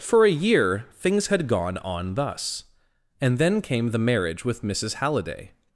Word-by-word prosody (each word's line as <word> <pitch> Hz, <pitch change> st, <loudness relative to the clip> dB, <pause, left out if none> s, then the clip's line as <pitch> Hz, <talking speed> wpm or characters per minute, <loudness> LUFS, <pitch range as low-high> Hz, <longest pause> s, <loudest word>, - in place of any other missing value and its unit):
For 225 Hz, -1 st, +6 dB
a 190 Hz, -8 st, +4 dB
year 125 Hz, -, +3 dB
things 200 Hz, +2 st, +1 dB
had 200 Hz, -7 st, +1 dB
gone 95 Hz, -6 st, -1 dB
on 95 Hz, 0 st, -6 dB
thus, 140 Hz, 0 st, -3 dB, 0.6 s
and 125 Hz, -2 st, +2 dB
then 180 Hz, +9 st, +3 dB
came 120 Hz, -, -2 dB
the 115 Hz, -, -1 dB
marriage 110 Hz, -8 st, 0 dB
with 120 Hz, -1 st, -4 dB
Missus 105 Hz, +1 st, -3 dB
Halliday. -, -, -3 dB
120 Hz, 165 wpm, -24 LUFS, -, 0.6 s, For